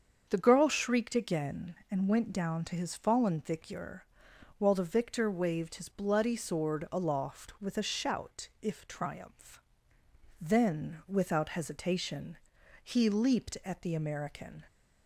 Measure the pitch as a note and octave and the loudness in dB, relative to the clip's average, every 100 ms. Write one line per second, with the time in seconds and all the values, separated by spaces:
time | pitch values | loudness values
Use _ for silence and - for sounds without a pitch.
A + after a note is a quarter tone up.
0 | _ _ _ G3 A#3 C4 D4 - - A#3+ | _ _ _ 4 8 8 8 2 2 0
1 | A3+ A#3+ - E3+ C#3+ E3 F3 E3+ - F#3+ | 2 -4 0 -2 -2 -6 -10 -14 -6 -2
2 | F#3+ A3+ G#3+ F#3 E3 E3 E3 E3+ F3 - | 2 2 2 -2 -2 -2 -4 -4 -6 -2
3 | - A#3+ A3 D#3+ - D#3+ - - - F#3 | 2 4 4 0 -2 -6 -6 -10 -10 -14
4 | - _ - - - - G3+ F#3+ E3+ A3+ | -20 _ -20 -20 -20 2 4 4 2 0
5 | A#3+ - A3 F3 F3 E3 E3 - E3+ - | 0 -2 -2 0 0 0 -4 -10 -14 -6
6 | G3+ G#3 A#3 A#3 - E3 D#3 D3+ E3+ F#3 | 0 2 2 -2 -2 -2 0 -2 -4 -2
7 | E3+ C#3 C#3 - - - G3 G#3+ G#3 - | 0 -2 -4 -10 -20 -10 -6 -4 -4 -2
8 | C#4 - - - - _ G#3+ - - - | -2 -2 -4 -14 -16 _ -6 -6 -14 -6
9 | C#3+ E3 F#3+ _ - - _ _ _ _ | -6 -6 -16 _ -20 -20 _ _ _ _
10 | _ - - - D#3+ A3 A3+ D3+ D3+ D#3+ | _ -20 -20 -14 2 4 4 0 -6 -10
11 | - G3 F3+ D#3+ D#3 - D#3 D3 F3 F3+ | -2 -2 2 0 0 -4 -6 -4 -2 -2
12 | - C#3+ C#3+ D#3+ _ _ - - - A#3+ | -2 -8 -10 -14 _ _ -20 -20 -2 2
13 | A3 G#3 B3+ B3 - - F#3+ E3+ F3+ D#3+ | 4 4 4 2 0 -10 -8 -6 -4 -2
14 | D3+ D3 C#3+ - - D#3 - _ _ _ | -2 -4 -8 -10 -16 -16 -20 _ _ _